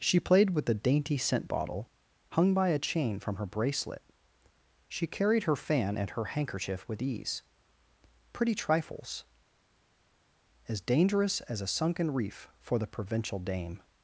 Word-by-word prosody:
She 180 - +5
played 190 +3 +7
with 155 -5 0
the 115 - +3
dainty 145 +7 +2
scent 130 - 0
bottle, - - -3 0.4
hung 185 +4 +5
by 190 -1 +3
a 155 -4 +3
chain 130 - 0
from 105 -1 -4
her 105 +2 -4
bracelet; 110 +8 -2 0.9
she - - -2
carried 210 +6 +2
her 155 -6 +3
fan 120 -9 0
and 100 -1 -2
her 115 - -3
handkerchief 95 -10 -4
with 110 0 -5
ease 130 -4 -3 0.9
pretty 235 -2 +1
trifles, 160 -3 -1 1.4
as 110 -3 -3
dangerous 195 - +3
as 115 -4 -5
a 100 - -5
sunken 165 - +1
reef 115 -7 -4
for 120 - -1
the 110 - -3
provincial 110 -1 -4
dame. 90 0 -6
130 Hz, 150 wpm, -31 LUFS, 105-170 Hz, 1.4 s, played